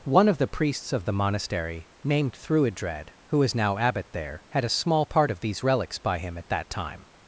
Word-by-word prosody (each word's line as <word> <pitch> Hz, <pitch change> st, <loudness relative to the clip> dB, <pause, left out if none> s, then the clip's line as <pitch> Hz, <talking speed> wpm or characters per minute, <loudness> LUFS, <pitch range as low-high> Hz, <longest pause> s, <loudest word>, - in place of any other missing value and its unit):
One 185 Hz, +9 st, +7 dB
of 200 Hz, -8 st, +4 dB
the -, -, +3 dB
priests 145 Hz, -4 st, -2 dB
of 120 Hz, -9 st, -1 dB
the 105 Hz, -, -1 dB
monastery, 90 Hz, -5 st, -2 dB, 0.2 s
named 145 Hz, -3 st, +1 dB
Thruidred, 95 Hz, -, -1 dB, 0.2 s
who 145 Hz, -2 st, +3 dB
is 130 Hz, -, +2 dB
now 105 Hz, -4 st, +1 dB
abbot 115 Hz, -6 st, +1 dB
there, -, -, -7 dB
had 140 Hz, -, +1 dB
a 120 Hz, -, -1 dB
small 155 Hz, +3 st, +3 dB
part 150 Hz, -1 st, +3 dB
of 95 Hz, -6 st, -5 dB
these 105 Hz, -3 st, -3 dB
relics 130 Hz, -7 st, +1 dB
by 90 Hz, -2 st, -1 dB
him 85 Hz, 0 st, -8 dB
at 85 Hz, -, -12 dB
that -, -, -3 dB
time. -, -, -7 dB
115 Hz, 215 wpm, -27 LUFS, 95-145 Hz, 0.2 s, One